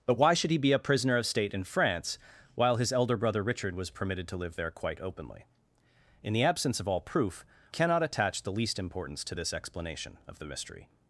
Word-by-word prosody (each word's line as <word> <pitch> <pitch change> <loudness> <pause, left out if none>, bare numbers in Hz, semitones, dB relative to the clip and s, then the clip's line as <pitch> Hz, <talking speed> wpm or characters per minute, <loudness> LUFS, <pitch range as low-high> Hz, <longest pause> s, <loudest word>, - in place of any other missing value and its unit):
But 125 - +3
why 150 +5 +8
should 170 0 +2
he 165 - +5
be 140 -2 +4
a 135 - +6
prisoner 130 -3 +3
of 120 - +1
state 100 0 +1
in 95 -1 -3
France, - - +1 0.4
while 120 0 +4
his 125 0 +2
elder 125 -1 +3
brother 110 -3 +1
Richard 100 -6 -2
was 90 -1 -5
permitted 95 -2 -5
to 95 - -6
live 85 -2 -7
there 80 0 -4
quite - - -6
openly? - - -11 0.8
In 105 - -3
the 115 +2 +4
absence 155 -7 +3
of - - -7
all 95 -3 0
proof, - - -2 0.2
cannot 170 0 +3
attach 155 - 0
the 100 - -5
least 110 +1 -1
importance 90 -6 -6
to - - -6
this - - -3
explanation 85 -2 -8
of - - -17
the - - -11
mystery. - - -9
115 Hz, 215 wpm, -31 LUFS, 95-130 Hz, 0.8 s, why